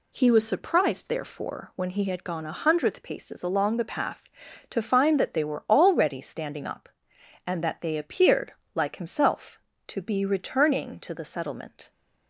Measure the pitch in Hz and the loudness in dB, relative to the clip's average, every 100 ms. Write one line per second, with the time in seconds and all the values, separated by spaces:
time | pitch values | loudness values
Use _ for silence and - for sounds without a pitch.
0 | _ - 247 226 220 185 - 349 370 185 | _ 2 4 6 4 -2 0 0 2 -2
1 | - 156 - - - - - - 185 185 | -2 -4 -4 -8 -8 -8 -12 -6 -4 -2
2 | 196 180 - 165 156 139 302 339 - - | -2 -4 -6 -6 -8 0 2 4 2 -2
3 | - - - - 180 196 208 233 233 - | -10 -8 -8 -6 -2 0 0 0 -4 -4
4 | 113 - - _ - - _ - 214 254 | -6 -8 -20 _ -20 -20 _ -4 2 4
5 | 302 294 208 160 151 147 - 240 381 311 | 4 4 2 0 -2 -6 2 6 6 6
6 | 156 131 - - 151 147 135 - _ _ | 2 0 -4 -4 -6 -8 -10 -10 _ _
7 | _ _ - _ - 180 160 - 165 156 | _ _ -20 _ -6 -2 -2 -2 -4 -4
8 | - - - 202 - - _ - 143 - | -6 2 4 4 0 -16 _ -4 -4 -4
9 | 170 - 262 - - - _ _ - - | -4 2 2 2 -10 -20 _ _ -10 -8
10 | 175 196 196 190 - 262 311 226 - 170 | -2 -2 0 -2 -2 2 2 2 -4 -10
11 | - 165 151 180 160 123 - - - _ | -10 -8 -6 -6 -6 -8 -12 -16 -20 _
12 | _ _ | _ _